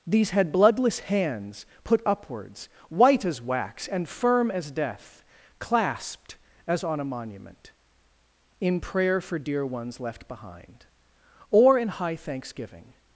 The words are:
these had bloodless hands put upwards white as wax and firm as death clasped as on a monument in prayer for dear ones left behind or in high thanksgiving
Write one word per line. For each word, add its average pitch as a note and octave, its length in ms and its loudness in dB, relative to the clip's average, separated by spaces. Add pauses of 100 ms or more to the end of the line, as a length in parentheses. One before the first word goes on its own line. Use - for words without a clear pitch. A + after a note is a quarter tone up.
these G#3+ 260 2
had F#3 200 2
bloodless G#3+ 480 4
hands B2+ 640 -4 (180)
put A3+ 220 2
upwards A2 640 -6 (200)
white A#3+ 360 6
as C#3 160 -2
wax A#2 460 -4
and F3+ 220 -4
firm B3 400 0
as F3 220 -6
death C3 520 -6 (360)
clasped - 800 -2 (280)
as E3+ 180 0
on D#3+ 160 -2
a C#3 60 -4
monument G#2+ 680 -10 (880)
in F3+ 200 0
prayer F#3 420 0
for F3 160 -6
dear C#3+ 260 -4
ones B2 360 -6
left A#2 280 -8
behind G#2+ 600 -16 (640)
or B3+ 260 8
in A#3+ 100 0
high F3 280 -4
thanksgiving B2 760 -12 (220)